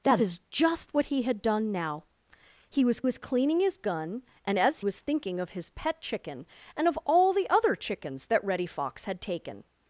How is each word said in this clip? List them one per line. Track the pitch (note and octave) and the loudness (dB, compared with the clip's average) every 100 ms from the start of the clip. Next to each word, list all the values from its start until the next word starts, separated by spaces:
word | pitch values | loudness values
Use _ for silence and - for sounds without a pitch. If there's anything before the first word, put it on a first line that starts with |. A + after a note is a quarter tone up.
That | C#4+ G#3+ | 4 4
is | G3+ E3+ _ | 2 -2 _
just | - E4 E4 - | 2 2 2 0
what | C#4+ D4 | 0 0
he | C#4 | 0
had | A#3+ A3 | 0 -2
done | A3+ G#3+ A3 | 0 0 0
now. | F#3+ E3 D3+ _ _ _ - _ _ _ | -2 -4 -6 _ _ _ -20 _ _ _
He | - | 2
was | B3 A#3 | 2 2
was | B3+ - | 0 -2
cleaning | - B3+ C#4 E4 | -2 0 2 2
his | F#4+ - | 2 0
gun, | G#3+ E3 D#3+ A3+ _ _ | -4 -2 -4 -8 _ _
and | - G3 | -2 2
as | G#3+ - | 2 2
was | G3+ - | -4 -4
thinking | - D4+ F#3+ F3+ | -2 -2 -2 -4
of | F3+ | -4
his | F#3 - | -8 -10
pet | - D#4 E4 | -6 -6 -4
chicken | - G#3+ - C3 D3+ - - - | -6 -6 -6 -12 -14 -20 -14 0
and | E4 | 0
of | C#4+ | 0
all | - E4+ F#4+ | 2 4 6
the | F#4+ F4+ | 2 2
other | G#4+ A4 | 2 2
chickens | - - G3+ D#3 C3+ - | 0 -4 -6 -6 -10 0
that | A3+ | 0
Reddy | G3 F3+ F3 | 0 -2 -4
Fox | - C3+ - | -4 -6 -6
had | - F#3 | -8 -8
taken. | - F3 - G2+ - _ | -6 -6 -8 -16 -20 _